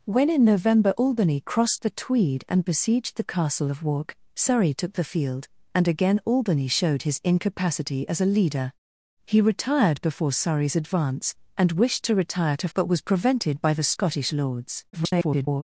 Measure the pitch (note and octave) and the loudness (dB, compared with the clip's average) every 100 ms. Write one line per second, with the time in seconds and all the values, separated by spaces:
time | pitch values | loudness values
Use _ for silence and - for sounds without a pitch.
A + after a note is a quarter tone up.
0 | - A3 D4 D#4+ A3+ G3+ G#3 A3+ G3+ - | -2 0 2 4 4 4 4 4 4 2
1 | C4 A#3 F3+ C#3+ - - A#3 - A3 - | 0 2 2 0 -2 -2 0 -2 -4 -6
2 | - B3+ E3 C3+ - F3+ F3 D#3+ - A#3+ | -2 2 2 0 0 0 0 -2 0 0
3 | - - G#3+ F3+ D3+ - C#3+ C#3+ D#3 C#3+ | -2 -8 -4 -2 -2 -2 -4 -2 -2 -4
4 | D3+ - - - - B3 E3+ C#3 F3+ - | -6 -14 -16 -6 0 2 2 0 -4 -4
5 | D#3+ F3 C#3 B2+ - - - F3+ F3 D#3+ | -4 -2 -2 -4 -10 -20 -6 0 0 2
6 | F#3 G3+ - B3+ A3 D3 C3 - E3+ C#3 | 2 2 0 0 2 0 0 0 0 0
7 | D3+ C#3 F3+ F3 G3 - F#3 - D3 C3+ | -2 -2 0 0 0 -2 -4 -2 -4 -4
8 | - E3+ F#3+ G3+ F3 C#3 C3 _ _ _ | -4 -2 0 2 2 0 -6 _ _ _
9 | _ _ - G#3+ G#3+ G#3 B3 D4 G3 C#3+ | _ _ 0 4 4 0 -2 2 2 2
10 | D#3+ - D3+ C3+ F3 D3+ D3 E3 D#3 F3+ | -2 -2 -2 0 0 0 0 -2 -2 -2
11 | C#3+ C3 - - - - F3+ E3 B3 - | 0 -2 -8 -10 -12 0 0 2 0 0
12 | - G3+ F3 F3+ D#3+ C#3+ E3+ - F3 F3 | 0 0 0 0 0 0 -2 -2 0 -2
13 | - F#3 A#3 C4 D#3 C#3+ D#3 D#3 D3 - | 0 0 2 0 -2 0 0 0 -2 -2
14 | F3 D3+ - D3 C#3 B2 A#2+ - _ E3+ | -2 -2 -4 -2 -2 -4 -8 -14 _ -6
15 | D#3+ F3+ E3 C#3+ C3+ C#3+ - | 0 0 0 0 -2 -4 -4